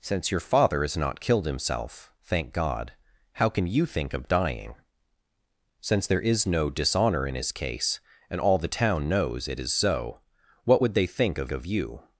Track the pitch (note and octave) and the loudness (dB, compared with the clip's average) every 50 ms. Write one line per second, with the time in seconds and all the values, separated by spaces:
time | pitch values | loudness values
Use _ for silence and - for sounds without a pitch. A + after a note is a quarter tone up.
0 | - - G2+ F#2 - - F#2+ E2+ - - - C#3 C#3 - D#2+ C#2+ D2 D2 - E2 | -2 -2 -2 -2 0 0 -2 -2 0 2 4 4 6 4 4 2 0 0 0 -2
1 | D2 C2+ - - - - A#2+ G#2+ E2 D#2 C#2 B1+ - - C2+ A#1 A1+ A1+ - - | -2 -2 -2 -4 2 2 2 2 2 -2 -4 -4 -4 -4 -4 -4 -4 -8 -12 -20
2 | - _ _ _ _ - F#2 E2+ D2+ - - F2 D#2+ D2 B1+ A1 B1 B1+ - _ | -20 _ _ _ _ -2 -2 -2 -2 -4 -4 -2 0 0 -2 -4 -6 -10 -14 _
3 | _ _ _ _ _ _ _ - A#2 A2+ - - F2+ F2 G2+ C#3 E3+ - - - | _ _ _ _ _ _ _ 0 0 2 2 0 0 2 2 2 0 2 -2 -4
4 | C#2+ C2+ - C2+ - - F2 F2+ F#2 D#2 B1 A1 G1+ A1 - - _ _ _ _ | -4 -2 -6 -6 0 2 2 2 2 0 -2 -6 -10 -14 -16 -18 _ _ _ _
5 | _ _ _ _ _ _ _ _ _ _ _ _ _ _ _ _ - - G#2+ G2+ | _ _ _ _ _ _ _ _ _ _ _ _ _ _ _ _ -2 0 0 0
6 | - - F#2+ F2+ - A2+ A2+ A2 - F#2+ E2+ D#2+ D#2 D2 C#2 D2+ D2 - - F#2+ | 2 2 0 2 2 2 2 2 2 2 2 2 0 0 -2 -2 -2 0 2 2
7 | A2 A#2 F2+ C#2+ C2+ C2+ C2 B1+ B1+ - - - D2+ B1+ A#1+ - - - - - | 2 2 2 0 -2 -2 -4 -4 -6 -6 -6 -6 -6 -6 -4 -4 -4 -4 -4 -6
8 | _ _ - _ _ _ - F2 - G2 F#2+ E2+ D#2+ D#2+ - - A#2+ A2 F#2+ D#2 | _ _ -20 _ _ _ -6 0 2 2 2 2 0 -4 -2 0 0 0 2 0
9 | C#2+ D#2 F2+ G2+ E2 B1 A#1+ B1+ - C#2+ C2+ C2 B1+ - - - - G2+ E2 B1 | 0 0 0 0 0 0 -2 -6 -6 -6 -6 -6 -4 -4 -2 0 0 0 0 0
10 | A#1+ A#1 - - _ _ _ _ _ _ _ _ _ A#2 B2+ A#2+ B2+ A#2 G2 G#2+ | -2 -6 -10 -14 _ _ _ _ _ _ _ _ _ 4 6 6 6 2 2 2
11 | F#2 - - - B2+ G2+ D2 - C#2 C2 C2+ C2 C2 E2+ G#2 G#2 B1+ A1+ A1 - | 0 0 0 0 0 0 0 -2 -4 -4 -6 -6 -4 -2 -2 -2 -2 -4 -8 -16
12 | - _ _ | -18 _ _